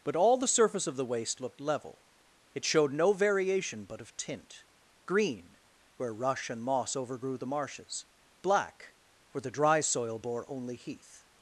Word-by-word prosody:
But 145 - -3
all 225 +10 +7
the 265 0 -1
surface 210 -7 +5
of 165 - -4
the 135 0 -2
waste 115 -2 -2
looked 125 +2 -9
level. 145 -1 -4 0.5
It - - -5
showed 150 -3 +5
no 165 +8 +4
variation 190 - +1
but 110 +3 -13
of 115 - -18
tint: - - -9 0.4
green, 170 - 0 0.4
where 125 -3 -5
rush 130 +4 -2
and 115 -2 -7
moss 130 -2 0
overgrew 130 0 -5
the 125 - -9
marshes; 140 -1 -5 0.4
black, - - 0 0.4
where 140 - -6
the 130 - -7
dry 150 +4 +5
soil 115 -5 0
bore 120 +1 -6
only 125 -3 -8
heath. 120 - -15
135 Hz, 170 wpm, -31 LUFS, 120-165 Hz, 0.5 s, all